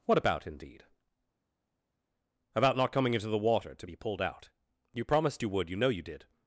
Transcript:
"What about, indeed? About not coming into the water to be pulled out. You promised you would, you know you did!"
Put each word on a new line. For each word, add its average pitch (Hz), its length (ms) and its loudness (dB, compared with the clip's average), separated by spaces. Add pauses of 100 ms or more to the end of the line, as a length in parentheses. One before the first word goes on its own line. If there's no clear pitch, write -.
"What 220 120 4
about, 90 300 2
indeed? 73 380 -14 (1700)
About 123 220 4
not 131 140 2
coming 131 220 2
into 110 160 -2
the 107 100 0
water 104 360 2
to - 120 -16
be 85 120 -14
pulled 101 260 -6
out. - 280 -6 (420)
You 113 120 -6
promised 151 380 0
you 117 60 -2
would, 92 200 -2
you 90 80 -8
know 117 120 0
you 95 140 -2
did!" 76 240 -14 (200)